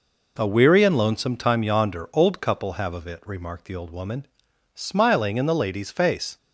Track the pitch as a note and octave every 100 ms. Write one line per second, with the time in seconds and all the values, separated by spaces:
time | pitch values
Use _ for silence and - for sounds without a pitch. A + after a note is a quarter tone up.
0 | _ _ _ - G#2+ G#2+ C3+ F#3+ G#3 D3
1 | G#2+ A2 C3 A#2+ B2 A#2 G#2+ G#2+ G#2+ F2
2 | E2 D3+ F#3 F#3 - G#2 G2 F2 F#2+ F2
3 | E2+ E2+ - G2 E2+ E2+ - F2+ E2+ F2
4 | F#2+ B2+ - _ _ _ _ - - F#3+
5 | A#3 F3+ G#2 A2 D3 E3 G2 F#2+ G2+ -
6 | F3 F2 - - _